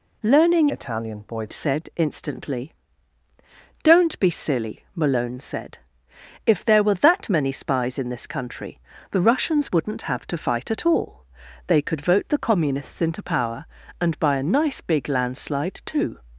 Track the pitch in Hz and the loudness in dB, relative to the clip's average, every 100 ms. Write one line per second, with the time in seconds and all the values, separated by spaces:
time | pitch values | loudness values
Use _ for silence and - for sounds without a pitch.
0 | _ _ 208 285 339 339 294 123 - 113 | _ _ 2 4 4 4 2 0 -4 -4
1 | 113 107 - 113 107 - 147 143 - - | -4 -8 -8 -6 -4 -2 -2 -2 -4 -2
2 | 156 - - 131 - 127 131 _ _ _ | -2 -2 -8 -8 -6 -6 -6 _ _ _
3 | _ _ _ _ _ - _ _ 311 339 | _ _ _ _ _ -20 _ _ 6 6
4 | 339 - 180 - - 131 113 - _ - | 4 2 0 0 0 0 -2 -8 _ -2
5 | 151 123 120 127 - 123 117 - _ _ | 0 2 0 -4 -6 -6 -8 -18 _ _
6 | _ - - - - 202 - 214 208 196 | _ -20 -20 -2 0 2 4 4 4 4
7 | 302 359 - 170 135 135 - 131 123 135 | 4 2 0 0 0 -2 -2 0 0 -2
8 | 123 123 - - 123 - 104 - _ - | -4 -4 -6 -6 -6 -8 -12 -12 _ -20
9 | - 190 190 254 - 302 - 170 - - | -4 2 2 2 0 0 2 0 0 -8
10 | - 143 - 165 - 120 - - 339 330 | -4 -6 -4 -4 -2 -2 -2 -2 0 0
11 | - - _ - - - - 156 - 147 | -2 -12 _ -20 -20 -20 0 0 2 -4
12 | - 190 - 294 - 185 151 135 - - | 0 0 0 -4 0 0 2 -2 -4 -2
13 | 165 160 - 151 117 117 - - - - | -2 -4 -4 -2 -2 -6 -14 -20 -20 -4
14 | 170 156 156 135 139 262 311 - - 156 | -2 0 0 2 0 0 0 -4 -2 -2
15 | - 135 123 127 - 143 165 - - 302 | 0 -2 -2 -4 -4 -2 -4 -8 -6 -2
16 | 131 - - | -2 -4 -20